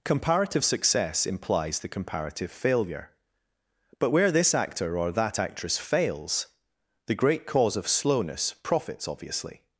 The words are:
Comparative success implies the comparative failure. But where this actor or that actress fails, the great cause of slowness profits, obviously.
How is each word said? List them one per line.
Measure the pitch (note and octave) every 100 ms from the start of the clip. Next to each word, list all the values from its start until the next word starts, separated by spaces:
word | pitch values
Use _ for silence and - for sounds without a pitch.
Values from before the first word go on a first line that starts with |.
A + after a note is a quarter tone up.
Comparative | - C#3+ E3 E3+ G3 D#3
success | - A#2+ - B2+ E2+ D#2 -
implies | F#2 - F#2 D#2 -
the | F2+
comparative | G2+ F2+ D#2+ D#2 - F2+
failure. | - C3 B2 F#2 D2 - _ _ _ _ _ _ _ _ _
But | C3
where | D3+ G3
this | E3 F3
actor | C#3+ G#2+ - F2 F2
or | F2
that | F2+ A2 -
actress | F#2+ - E2+ -
fails, | - D#3+ D#3 D2 D2+ - - _ _ _ _ _ -
the |
great | G#2+ C3+ D#3 -
cause | C3+ A2 G2+
of | -
slowness | - C#3+ C3+ E2+ - -
profits, | - - E3 - - -
obviously. | D2 D2 - - - _